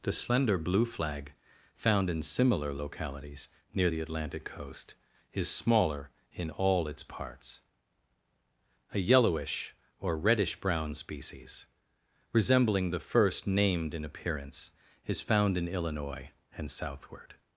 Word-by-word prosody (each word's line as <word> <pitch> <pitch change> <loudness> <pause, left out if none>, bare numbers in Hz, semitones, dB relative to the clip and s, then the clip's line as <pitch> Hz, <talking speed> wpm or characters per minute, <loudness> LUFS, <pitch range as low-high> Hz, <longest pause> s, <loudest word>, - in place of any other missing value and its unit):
The - - 0
slender 120 -5 +3
blue 90 +7 +2
flag 75 -9 -5 0.4
found 100 -5 +2
in 80 -2 -2
similar 75 - +3
localities 70 0 -7 0.3
near 90 -2 +3
the 80 -1 -2
Atlantic 80 -1 -5
coast, 70 -2 -10 0.4
is - - +2
smaller 85 -12 +3 0.2
in 85 -3 -5
all 95 -3 +2
its 75 - -7
parts. - - -10 1.3
A - - -1
yellowish 110 -3 +3 0.2
or 85 - -1
reddish 105 +2 +2
brown 80 -5 -1
species, 75 -2 -7 0.7
resembling 110 -5 +4
the 90 - -2
first 105 -6 +3
named 95 -5 +2
in 80 -2 -5
appearance, 75 -2 -6 0.3
is - - -1
found 105 -3 +3
in 85 -1 -1
Illinois 75 -6 -5 0.3
and - - -6
southward. - - -7
85 Hz, 125 wpm, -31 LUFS, 75-100 Hz, 1.3 s, resembling